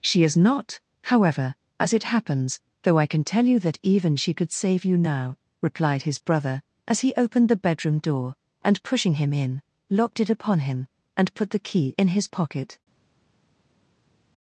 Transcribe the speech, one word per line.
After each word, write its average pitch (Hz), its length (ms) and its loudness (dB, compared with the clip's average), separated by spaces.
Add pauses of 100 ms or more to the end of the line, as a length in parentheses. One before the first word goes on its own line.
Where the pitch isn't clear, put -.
"She - 220 2
is 156 120 2
not, 220 440 2 (240)
however, 160 520 0 (240)
as - 140 0
it 220 100 0
happens, 139 560 -2 (240)
though 170 140 4
I 151 80 4
can 151 180 0
tell 226 220 0
you 247 140 4
that 170 220 -2
even 180 360 2
she 160 160 -2
could 165 180 -4
save 185 320 -2
you 185 140 2
now," 139 400 -2 (240)
replied 151 400 0
his 147 180 -4
brother, 139 440 -2 (240)
as 233 120 -2
he 262 160 0
opened 240 320 2
the 233 80 4
bedroom 160 440 0
door, 135 360 -2 (280)
and 196 200 2
pushing 208 300 0
him 143 180 0
in, 139 300 -2 (280)
locked 220 300 -2
it 214 100 0
upon 214 300 0
him, 135 280 -4 (280)
and 190 180 0
put 202 180 -6
the 208 80 -4
key 135 380 -2
in 190 120 2
his 196 180 -2
pocket. - 540 -8 (1700)